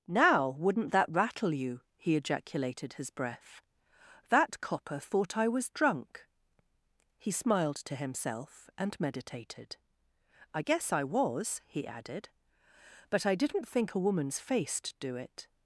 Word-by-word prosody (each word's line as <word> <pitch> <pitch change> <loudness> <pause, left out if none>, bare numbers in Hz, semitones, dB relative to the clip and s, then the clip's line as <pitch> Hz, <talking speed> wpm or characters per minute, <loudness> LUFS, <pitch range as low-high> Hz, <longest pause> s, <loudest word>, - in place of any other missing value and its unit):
"Now 135 -6 +7
wouldn't 195 - +1
that 190 -5 +5
rattle 195 0 +2
you?" 130 -3 -4
he 165 -3 +1
ejaculated 140 -2 -3
his 140 -5 -8
breath. 125 -4 -7 0.7
"That - - +5
copper 145 - -5
thought 195 +7 -1
I 225 0 +4
was 250 +2 0
drunk." 300 -2 0 0.9
He - - -4
smiled 185 - +2
to 145 - -6
himself 130 -2 -6
and 195 +2 -3
meditated. 130 -6 -7 0.8
"I - - -1
guess 315 -3 +2
I 155 -4 +2
was," 250 - 0
he - - -5
added; - - -10 0.8
"but 205 0 +2
I 195 - +5
didn't 295 - 0
think 235 -6 0
a 195 - 0
woman's 170 -8 +1
face'd 255 -6 -1
do 130 -3 -6
it." 125 - -11
165 Hz, 140 wpm, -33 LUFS, 135-210 Hz, 0.9 s, Now